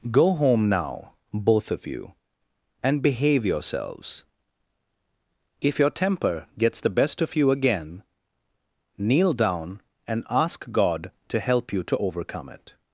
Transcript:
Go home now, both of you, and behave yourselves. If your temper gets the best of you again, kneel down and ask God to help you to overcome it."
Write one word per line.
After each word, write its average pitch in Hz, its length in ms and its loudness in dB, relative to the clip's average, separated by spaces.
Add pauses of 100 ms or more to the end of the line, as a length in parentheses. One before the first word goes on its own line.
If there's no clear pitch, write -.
Go 151 240 6
home 127 340 4
now, 82 460 -2 (180)
both 107 380 2
of - 160 -4
you, 60 280 -10 (680)
and 135 220 0
behave 139 420 2
yourselves. 57 800 -4 (1400)
If 143 160 0
your 143 140 4
temper 104 560 -2 (100)
gets 113 220 0
the 113 100 0
best 120 320 0
of 160 140 -2
you 143 160 2
again, 101 500 -2 (960)
kneel 143 360 2
down 95 460 -2 (280)
and 113 200 -4
ask 135 440 -2
God 90 400 0 (160)
to 113 120 -2
help 123 320 0
you 95 120 -2
to - 120 -2
overcome 85 520 -6
it." - 280 -20 (180)